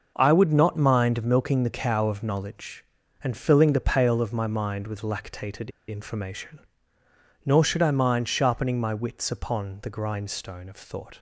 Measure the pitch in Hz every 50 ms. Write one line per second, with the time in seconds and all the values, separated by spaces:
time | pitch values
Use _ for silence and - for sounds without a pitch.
0 | _ _ _ - 131 143 160 180 196 160 151 147 156 175 - 160 147 135 131 123
1 | 120 120 117 117 110 120 123 127 - - 139 127 123 117 - - - 127 113 107
2 | 110 107 104 101 110 107 101 98 98 101 - - - - - - _ _ _ _
3 | _ _ _ _ - 139 117 - - - 147 143 156 156 139 135 - - - 135
4 | 127 120 117 117 117 104 113 113 113 110 110 110 104 104 101 101 101 107 107 98
5 | - 107 107 101 - - - - - 104 - - 113 101 - _ _ - 107 101
6 | - - - 107 98 95 95 - - - 156 147 _ _ _ _ _ _ _ _
7 | _ _ _ _ _ _ _ _ _ 143 135 156 156 - - 165 170 151 139 135
8 | 131 127 123 120 117 - - - 143 127 117 - 131 127 123 123 117 110 110 104
9 | 117 113 - - - - 117 104 - - 120 107 101 98 95 101 - 110 101 110
10 | 107 107 107 101 101 98 - - - - 90 90 92 95 92 - - - - 95
11 | - - - -